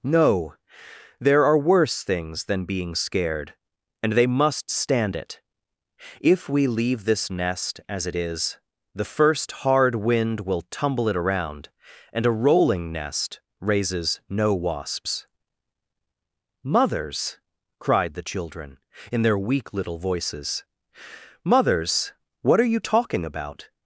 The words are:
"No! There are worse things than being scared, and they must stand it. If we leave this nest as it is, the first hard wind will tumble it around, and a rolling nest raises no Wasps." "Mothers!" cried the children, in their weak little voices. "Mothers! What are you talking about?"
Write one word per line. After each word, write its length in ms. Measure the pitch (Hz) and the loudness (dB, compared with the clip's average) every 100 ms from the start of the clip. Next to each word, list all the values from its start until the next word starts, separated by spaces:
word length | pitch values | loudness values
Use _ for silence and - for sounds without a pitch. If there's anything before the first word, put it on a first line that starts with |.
"No! 520 | 131 165 151 95 78 - _ - - - - _ | 2 4 4 2 -2 -12 _ -20 -20 -20 -20 _
There 260 | 127 147 | 4 6
are 120 | 139 151 | 6 4
worse 460 | 147 190 147 - | 4 4 4 -2
things 420 | - 90 80 80 | -2 -2 -2 -10
than 200 | - 95 | -2 -2
being 300 | 90 95 87 | -2 -4 -4
scared, 580 | 82 - 95 85 78 73 _ _ _ _ _ | -4 -2 -2 0 -4 -6 _ _ _ _ _
and 120 | 110 | 0
they 120 | 107 | 2
must 460 | 127 127 151 - - | 4 4 2 0 -6
stand 440 | - - 127 104 | -6 0 0 0
it. 240 | 80 - - _ _ _ _ _ _ - - | -4 -8 -16 _ _ _ _ _ _ -20 0
If 300 | 151 180 - | 2 2 2
we 160 | 143 | 0
leave 400 | 135 113 120 123 | 2 0 0 0
this 240 | 101 107 - | 0 0 -2
nest 500 | 90 90 90 - - - | -4 -2 -4 -8 -10 -8
as 200 | 101 87 | -6 -4
it 80 | |
is, 420 | 85 85 82 - - _ _ _ | -4 -4 -4 -6 -8 _ _ _
the 100 | 98 | -8
first 460 | 104 - 151 147 - - | -8 2 2 2 -6 -4
hard 320 | 135 135 127 | 2 4 2
wind 460 | 117 107 117 113 107 | 2 0 2 0 -2
will 220 | 92 87 - | -2 -4 -4
tumble 360 | - 143 123 110 | -4 -2 0 0
it 80 | |
around, 540 | 90 87 95 80 73 76 _ - - _ | 0 0 -2 -4 -8 -16 _ -20 -20 _
and 140 | 117 | -2
a 60 | 117 | 0
rolling 600 | 110 131 175 156 92 85 | 2 4 4 4 2 -2
nest 480 | 80 73 - - - _ _ | -6 -6 -6 -8 -10 _ _
raises 640 | 98 104 92 90 82 - _ | 0 0 0 -4 -4 -6 _
no 280 | 101 107 | 0 0
Wasps." 720 | 95 85 76 - - - - _ _ _ _ _ _ _ _ _ _ _ _ _ _ | 2 -2 -4 -8 -10 -8 -10 _ _ _ _ _ _ _ _ _ _ _ _ _ _
"Mothers!" 760 | 127 196 254 95 76 71 - - _ _ _ _ | -2 2 2 0 -4 -6 -8 -10 _ _ _ _
cried 380 | - 110 87 | 2 2 2
the 80 | 73 | -6
children, 560 | - 98 82 80 71 65 _ - - | -6 -6 -6 -10 -14 -16 _ -20 -6
in 100 | 120 | 2
their 160 | 113 101 | 2 2
weak 340 | 98 135 - | 0 -2 -2
little 280 | 98 90 85 | -6 -4 -4
voices. 640 | 92 90 - 76 71 - _ _ _ - - - - _ | -2 -2 -4 -8 -8 -8 _ _ _ -20 -20 -20 -20 _
"Mothers! 680 | 170 262 160 90 82 - - _ _ _ | 2 4 4 0 0 -4 -6 _ _ _
What 180 | 123 180 | 4 4
are 60 | |
you 140 | 240 226 | 4 0
talking 440 | - 220 240 104 | 2 0 2 -4
about?" 460 | 80 78 73 71 - _ | -4 -6 -8 -12 -20 _